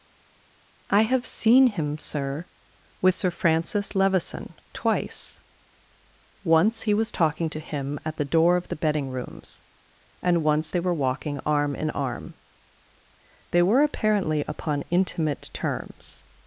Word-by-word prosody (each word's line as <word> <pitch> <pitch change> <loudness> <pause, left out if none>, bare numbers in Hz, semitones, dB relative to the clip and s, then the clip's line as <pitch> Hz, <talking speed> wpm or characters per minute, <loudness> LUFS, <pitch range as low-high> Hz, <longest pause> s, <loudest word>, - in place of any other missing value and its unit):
"I 205 - +5
have 250 +3 +1
seen 255 +4 +5
him, 155 -9 -2
sir, 145 +1 -3 0.6
with 185 0 +5
Sir 185 -1 +3
Francis 170 +5 0
Levison, 195 -2 0 0.2
twice. - - -2 1.0
Once 185 +7 +3
he 210 -2 +1
was 220 +1 +1
talking 160 0 +1
to 155 - -5
him 145 -2 -4
at 155 0 -3
the 145 - -1
door 165 +4 +4
of 180 - -3
the - - -2
betting 150 -3 -1
rooms, 130 -1 -7 0.6
and 175 -2 +2
once 155 0 +1
they 180 - 0
were 180 0 0
walking 140 0 -2
arm 145 -1 +1
in 155 +2 -2
arm. 130 -4 -4 1.2
They 175 0 +5
were 220 +11 +4
apparently 205 - +1
upon 150 -1 -3
intimate 170 -4 0
terms." - - -5
165 Hz, 135 wpm, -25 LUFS, 150-195 Hz, 1.2 s, I